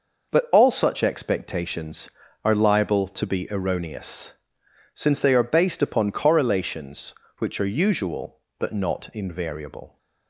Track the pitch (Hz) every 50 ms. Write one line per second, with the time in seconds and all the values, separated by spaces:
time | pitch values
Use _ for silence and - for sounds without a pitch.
0 | _ _ _ _ _ _ - 151 - - - 202 240 269 - - - 147 - -
1 | - 101 - - - - 98 85 - - - 87 87 - - 82 80 78 76 -
2 | - - _ _ - _ _ _ _ 110 107 104 107 104 104 104 104 - 104 101
3 | 98 92 _ - 110 95 98 92 90 - 104 98 92 92 92 90 85 80 73 -
4 | - - - - - - - _ _ _ _ _ _ _ _ _ _ _ _ -
5 | - 151 143 - - 139 131 123 117 - - 165 185 185 - - 143 - - 120
6 | 107 104 - - - 147 165 160 135 120 101 95 92 - - 82 71 69 - -
7 | - - - - _ _ _ _ 113 98 - - 101 98 104 139 185 214 190 -
8 | 104 87 78 67 64 - _ _ _ _ _ _ - - - 101 98 87 - -
9 | - - - 110 98 92 82 87 87 80 73 76 73 71 - - - 67 _ _
10 | _ _ _ _ _